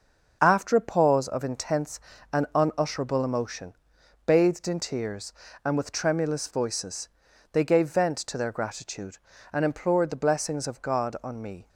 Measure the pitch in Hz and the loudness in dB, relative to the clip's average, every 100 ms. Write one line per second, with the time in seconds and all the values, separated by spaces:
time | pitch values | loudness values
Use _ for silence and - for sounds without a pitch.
0 | _ _ _ _ 160 196 - 233 220 175 | _ _ _ _ 6 6 4 2 2 4
1 | 151 139 131 127 135 123 - 151 151 - | 6 6 2 -4 -4 -8 -2 -2 -2 -12
2 | - - - 147 143 156 156 - 151 - | -18 -20 -4 -2 0 2 2 0 -4 -4
3 | 127 135 131 123 117 - 90 _ _ _ | -2 -2 0 -2 -4 -8 -14 _ _ _
4 | _ _ - 160 175 175 175 175 - 127 | _ _ 4 6 6 2 -6 -6 -4 -4
5 | 110 101 - _ - - 143 143 - - | -4 -6 -12 _ -20 -6 -2 -2 -2 -2
6 | 165 160 156 151 - 131 117 - 95 - | 0 0 -2 -4 -4 -2 -2 -4 -8 -12
7 | - _ _ _ _ 151 147 170 156 180 | -14 _ _ _ _ -2 4 2 4 0
8 | 175 143 - 131 117 113 107 - - - | 0 -2 -8 -4 -4 -4 -6 -6 -14 -12
9 | 98 - _ - - 147 151 147 180 180 | -12 -14 _ -20 -8 -2 -2 -2 0 0
10 | 165 135 151 151 - 147 139 120 139 131 | 0 0 0 0 -2 -6 -6 -8 -4 -2
11 | 120 120 127 117 110 92 - | -2 -6 -10 -10 -10 -12 -16